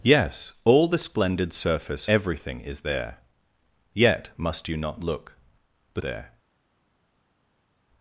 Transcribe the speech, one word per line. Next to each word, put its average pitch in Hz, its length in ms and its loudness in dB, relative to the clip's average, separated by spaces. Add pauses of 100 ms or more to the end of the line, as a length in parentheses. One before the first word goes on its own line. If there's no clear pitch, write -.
Yes, 123 500 2 (100)
all 143 240 6
the 170 100 0
splendid 92 560 -2
surface 78 560 -2
everything 90 560 0
is 65 200 -10
there. 65 340 -6 (760)
Yet 107 420 4
must 82 320 -4
you 82 80 -4
not 78 280 -6
look. - 340 -6 (560)
The - 80 -6
there. 64 320 -10 (1700)